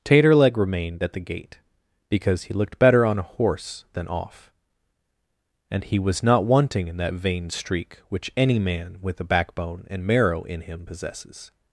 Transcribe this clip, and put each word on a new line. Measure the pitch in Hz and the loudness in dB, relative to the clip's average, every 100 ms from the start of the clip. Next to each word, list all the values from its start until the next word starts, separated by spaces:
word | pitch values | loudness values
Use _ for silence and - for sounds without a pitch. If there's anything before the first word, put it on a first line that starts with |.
Taterleg | - 143 156 151 135 113 | 6 6 8 6 6 4
remained | 98 90 85 85 | -2 -2 -4 -4
at | 90 | -6
the | 95 | -6
gate, | 87 85 - - _ _ _ _ _ | -8 -10 -12 -20 _ _ _ _ _
because | 104 - 92 | -2 0 -2
he | - | -2
looked | 101 104 - | -4 -4 4
better | 127 123 | 6 6
on | 117 101 | 4 0
a | 92 | -6
horse | - 113 80 - - _ | -2 0 0 -8 -18 _
than | - 85 | -10 -6
off, | 85 87 - - _ _ _ _ _ _ _ _ _ _ _ _ | -6 -8 -16 -20 _ _ _ _ _ _ _ _ _ _ _ _
and | 98 | -6
he | - 101 | -2 0
was | 98 90 | 0 0
not | 117 120 | 2 2
wanting | 104 135 143 104 85 | 4 2 2 -2 -4
in | 85 | -4
that | 87 | -4
vain | 90 95 90 85 | -2 -4 -4 -6
streak | - - 90 - - _ | -10 -4 -4 -6 -18 _
which | 98 - | -8 -6
any | - 131 117 | 0 2 2
man | 95 87 87 92 | 0 -4 -8 -8
with | 92 87 | -8 -8
a | |
backbone | 90 90 85 - 85 87 - | 0 0 0 -6 -8 -8 -10
and | 95 | -6
marrow | 92 120 104 82 | 0 2 2 0
in | - 82 | -6 -10
him | 80 85 | -10 -14
possesses. | 87 85 82 - - - - _ _ | -12 -10 -10 -12 -20 -20 -20 _ _